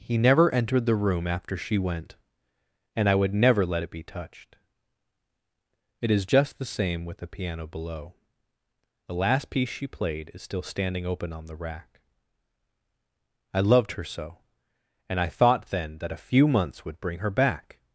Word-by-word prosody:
He 120 - -1
never 135 +8 +7
entered 125 0 +1
the 115 - +4
room 95 -5 0
after 90 +2 -3
she 105 +3 -2
went 90 -4 -4 0.8
and 105 -2 +2
I 100 - +6
would 95 0 +2
never 110 -2 +5
let 85 -1 -2
it 85 - -8
be 80 - -10
touched. - - -13 1.5
It 115 - -1
is 100 -3 +3
just 135 +9 +3
the 135 - -5
same 85 -6 -3
with 85 - -9
the 85 - -11
piano 85 -3 -7
below. 80 -1 -9 0.9
The 90 - -8
last 120 +10 +1
piece 125 -2 0
she 140 - -6
played 80 - -5
is 90 - -14
still 95 -2 -6
standing 90 -1 -4
open 90 -2 -4
on 80 0 -12
the 80 -1 -12
rack. 80 +1 -11 1.5
I 95 - +2
loved 120 +2 +5
her - - -7
so, 85 +3 -10 0.7
and 95 -1 -1
I 90 -1 +1
thought 120 +6 +4
then 80 -5 -4
that - - -7
a - - -11
few 140 +4 +7
months 110 - 0
would 80 +2 -10
bring 90 -2 -5
her 105 0 -2
back! - - 0
95 Hz, 175 wpm, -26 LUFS, 85-115 Hz, 1.5 s, never